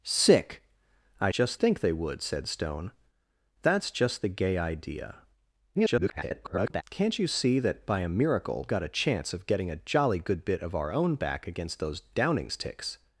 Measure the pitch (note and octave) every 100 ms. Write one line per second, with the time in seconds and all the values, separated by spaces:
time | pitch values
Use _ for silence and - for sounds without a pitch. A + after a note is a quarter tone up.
0 | - - - D#3 - - _ _ _ _
1 | _ _ G2 - B2 - A#3 G3+ F#2 D#2+
2 | D#2+ C2+ - C#2+ C#2+ - D#2+ D2+ F2+ _
3 | _ _ _ _ _ _ D#3+ G3 - -
4 | B2 - G2+ F#2+ F#2+ F#2 E2+ D#2+ - D2
5 | - - _ _ _ _ _ - A3 E3+
6 | - - - - - F2+ G#2 E2 - -
7 | G#3 A3+ F3+ - B2+ C3 A#2 - - G2
8 | F2 F#2 D#3 G#2+ - A1+ C#2+ G#2 D#2 -
9 | - G2 - F2+ - G2 F2+ D#2 - D3+
10 | C#3 F#2 F2 F2+ - F2+ F2 E2+ D2 A#2+
11 | F3 D3 D2 C#2 - F2 E2 - D#2 D2
12 | _ - C#3 C3+ C2 - - - - -
13 | _ _